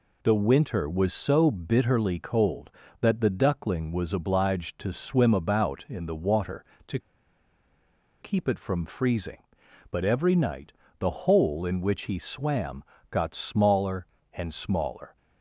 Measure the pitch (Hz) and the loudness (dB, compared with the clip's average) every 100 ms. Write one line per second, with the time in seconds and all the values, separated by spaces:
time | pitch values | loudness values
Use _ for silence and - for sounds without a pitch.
0 | _ _ 113 107 104 135 156 104 76 90 | _ _ 0 2 4 4 2 -2 -2 0
1 | 92 - - 147 160 98 82 117 117 123 | 0 0 0 2 2 0 0 2 2 0
2 | 104 87 - 117 101 62 - - - _ | 0 -2 -2 2 2 0 -12 -20 -20 _
3 | 117 113 110 95 135 - 110 85 80 87 | 0 2 0 2 0 0 -2 -2 -2 -2
4 | 87 98 82 95 95 95 85 - 98 87 | -2 -2 0 0 2 0 -4 -8 -8 -8
5 | - 131 120 101 82 107 92 69 - 104 | -2 2 4 4 2 0 0 -4 -10 -8
6 | 82 80 92 107 92 - _ _ - 139 | -6 -4 0 0 -2 -10 _ _ -10 -10
7 | _ _ _ _ _ _ _ _ _ _ | _ _ _ _ _ _ _ _ _ _
8 | _ _ - 190 - 107 - 90 82 - | _ _ -4 -2 0 -4 -2 -2 -4 -2
9 | 131 117 - - _ _ _ - - 90 | 0 0 -4 -14 _ _ _ -20 -8 -2
10 | 92 123 175 180 117 67 71 _ _ _ | 0 2 2 2 2 -4 -14 _ _ _
11 | 92 - - 202 101 76 87 90 95 101 | -4 -2 4 4 4 0 -2 0 0 -2
12 | - 92 - - 147 139 76 67 - _ | -4 -6 -6 -6 -4 -2 -4 -8 -16 _
13 | _ 92 82 - - 107 104 98 98 92 | _ -4 -2 -6 -4 2 4 4 0 -6
14 | - _ _ - 85 - - 90 73 - | -10 _ _ -8 -8 -8 -4 -2 -2 -6
15 | - _ _ _ | -18 _ _ _